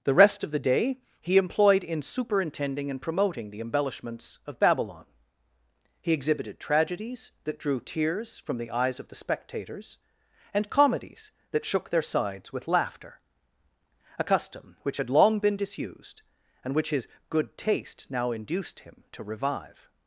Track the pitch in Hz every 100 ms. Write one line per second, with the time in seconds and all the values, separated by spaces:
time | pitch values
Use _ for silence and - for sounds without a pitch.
0 | - 139 208 - 165 147 127 135 247 262
1 | _ _ - 190 185 - 202 196 160 160
2 | - - 240 202 170 - 143 139 143 131
3 | - 170 202 135 104 104 113 143 143 -
4 | 120 117 - - - 127 190 143 107 82
5 | - _ _ _ _ _ _ _ _ _
6 | - 156 131 147 110 92 - 151 160 180
7 | 226 247 - _ - 147 147 135 - 156
8 | 156 180 226 - - 123 120 117 127 127
9 | - - - - - 117 95 151 - -
10 | _ _ _ _ - 202 208 - 285 156
11 | - - - _ _ 151 - 190 - 170
12 | 147 139 104 98 - 131 - 175 117 -
13 | - - _ _ _ _ _ _ _ _
14 | _ - - 185 - - - - 143 -
15 | 120 139 202 214 208 202 196 - 127 -
16 | - - _ _ _ _ 127 143 151 143
17 | - - _ 156 127 - - 170 - -
18 | - 127 123 113 110 180 - - 85 -
19 | _ - 104 107 139 127 - - - _